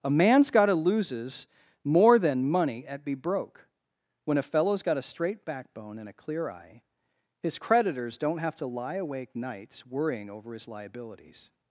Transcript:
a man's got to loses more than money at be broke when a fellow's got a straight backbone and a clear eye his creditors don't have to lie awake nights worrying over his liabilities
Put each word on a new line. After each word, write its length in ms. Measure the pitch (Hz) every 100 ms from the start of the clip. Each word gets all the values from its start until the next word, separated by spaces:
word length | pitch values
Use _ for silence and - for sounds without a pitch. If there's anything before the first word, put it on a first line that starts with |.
a 60 | 143
man's 400 | 147 196 269 277
got 180 | 226 202
to 80 |
loses 720 | 175 170 220 202 120 120 - - _ _ _
more 340 | 143 160 220 240
than 300 | 170 127 135
money 360 | 180 156 117
at 180 | 135 139
be 100 | 143
broke 540 | 135 165 190 110 - _ _ _ _ _ _
when 140 | - 143
a 60 |
fellow's 400 | - 156 180 196
got 140 | - 143
a 40 |
straight 440 | - - 170 214
backbone 520 | - 139 123 - 107 107
and 100 | 107
a 60 |
clear 360 | - - 156 147
eye 360 | 90 85 120 _ _ _ _ _ _
his 180 | 170 -
creditors 600 | - 233 208 131 120 -
don't 220 | 151 165
have 160 | 160 -
to 100 | 135
lie 280 | 120 123
awake 400 | 185 165 135 123
nights 500 | 120 127 104 107 -
worrying 460 | 127 131 156 117 101
over 220 | 104 113
his 140 | 113 -
liabilities 840 | 107 101 120 117 98 76 78 - _ _